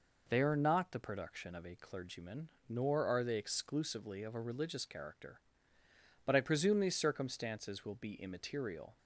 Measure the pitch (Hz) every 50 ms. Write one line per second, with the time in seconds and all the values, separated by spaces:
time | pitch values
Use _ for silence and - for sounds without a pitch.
0 | _ _ _ _ _ - 117 123 139 147 151 147 143 151 160 180 180 _ - 123
1 | - - 104 92 85 - - - - 90 87 85 85 87 87 - - - - 95
2 | 90 87 - - 85 87 107 143 160 156 _ _ _ - 113 120 127 139 143 156
3 | 131 - 123 123 123 120 113 107 104 - - - - - 135 147 160 - - 110
4 | 101 107 98 98 107 110 113 117 117 120 117 131 156 170 165 123 - _ - 85
5 | 71 76 - _ - - - - _ _ _ _ _ _ _ _ _ _ _ -
6 | - - _ _ _ - 135 135 131 - 160 147 165 202 214 208 196 180 170 -
7 | - 151 139 - 135 127 - - 120 113 110 107 - - 98 95 - 107 101 113
8 | - 107 98 - 98 95 90 - - - - 147 131 107 85 78 - - - _
9 | _